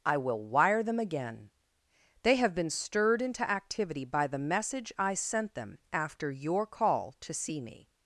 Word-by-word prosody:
I 145 -1 +4
will 125 -6 -2
wire 150 - +5
them 230 +1 -1
again. 120 - -5 0.7
They 245 +3 +8
have 235 -8 +3
been 175 -3 -1
stirred 215 +9 +2
into 245 -3 -2
activity 195 - -2
by 145 +3 +1
the 140 0 -5
message 215 - -1
I 195 0 +1
sent 215 +2 -1
them 110 -4 -10
after 155 -1 -2
your 160 +10 -1
call 215 -9 +1
to 165 - -10
see 150 -1 -3
me." 115 -3 -16
175 Hz, 170 wpm, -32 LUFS, 140-220 Hz, 0.7 s, They